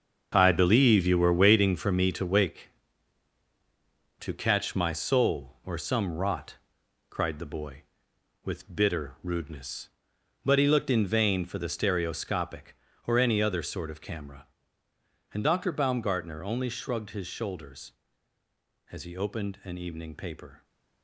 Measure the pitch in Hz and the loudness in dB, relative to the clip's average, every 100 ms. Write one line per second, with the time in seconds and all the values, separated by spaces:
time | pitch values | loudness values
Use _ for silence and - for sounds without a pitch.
0 | _ _ _ 101 92 87 90 117 135 107 | _ _ _ 6 6 6 6 6 6 6
1 | 87 90 87 87 98 107 98 90 104 92 | 6 4 4 6 6 6 4 2 0 2
2 | 92 90 90 98 92 - - _ _ _ | 0 0 2 2 2 -4 -20 _ _ _
3 | _ _ _ _ _ _ _ _ _ _ | _ _ _ _ _ _ _ _ _ _
4 | _ _ - 85 117 101 - 95 85 80 | _ _ -10 -4 0 0 0 -2 -2 -2
5 | - 131 113 76 65 _ - 85 - 123 | 0 2 2 0 -8 _ -8 -8 -2 -2
6 | 98 80 98 78 - - _ _ _ _ | -2 -2 -2 -2 -8 -20 _ _ _ _
7 | _ - 85 76 78 80 73 69 _ _ | _ -2 -2 -2 -8 -8 -8 -12 _ _
8 | _ _ _ _ - - - 87 104 87 | _ _ _ _ -8 -8 -8 0 0 0
9 | 71 - 87 87 76 71 65 - - _ | -6 -8 -4 -4 -4 -12 -12 -14 -16 _
10 | _ _ _ _ 131 139 143 151 147 117 | _ _ _ _ 2 4 4 2 2 0
11 | 98 110 107 95 87 95 82 - 104 90 | 2 2 2 0 -2 -4 -6 -2 0 0
12 | 85 80 - 95 85 71 - _ _ _ | -2 -4 -4 -4 -4 -8 -16 _ _ _
13 | - 120 127 107 107 90 78 95 80 76 | -2 2 2 2 2 -2 -4 -6 -6 -8
14 | - 82 71 69 - _ _ _ _ _ | -10 -10 -10 -16 -20 _ _ _ _ _
15 | _ _ _ 104 123 180 185 147 135 127 | _ _ _ -2 0 0 -2 0 0 0
16 | 104 90 85 78 92 120 127 - - 117 | 0 -2 -4 -8 -4 -4 -4 -6 -4 -6
17 | 107 107 90 - 107 90 71 67 - _ | -4 -8 -8 -6 -6 -6 -12 -16 -20 _
18 | _ _ _ _ _ _ _ _ _ 85 | _ _ _ _ _ _ _ _ _ -12
19 | 87 87 101 113 101 95 95 90 87 82 | -10 -6 -4 -4 -6 -8 -10 -8 -8 -8
20 | 80 78 92 78 76 - _ _ _ _ | -10 -8 -10 -10 -14 -20 _ _ _ _